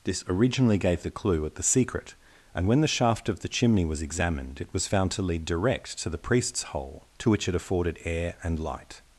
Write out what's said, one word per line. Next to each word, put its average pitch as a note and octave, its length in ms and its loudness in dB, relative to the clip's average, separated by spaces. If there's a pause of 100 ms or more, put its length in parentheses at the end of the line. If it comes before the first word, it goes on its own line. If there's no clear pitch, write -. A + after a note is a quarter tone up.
This - 240 -4
originally A2+ 500 4
gave F2+ 260 2
the F2+ 80 -4
clue E2 360 0
at D2+ 100 -8
the - 80 -8
secret, - 520 0 (380)
and F2+ 140 0
when C3 140 4
the D3+ 60 2
shaft A2+ 420 0
of G2+ 100 -4
the - 80 -8
chimney G#2+ 380 4
was D#2 160 -2
examined, D2 600 -4
it - 120 -10
was - 140 -2
found F#2+ 240 2
to G#2 100 -4
lead E2+ 240 -2
direct F2+ 540 -2
to - 100 -6
the D#2+ 80 -6
priest's - 460 -2
hole, C#2 440 -10 (120)
to A#2 100 2
which G#2 180 2
it F2+ 80 0
afforded F2 480 -2
air E2+ 380 -4
and E2 180 -2
light. - 420 -10 (160)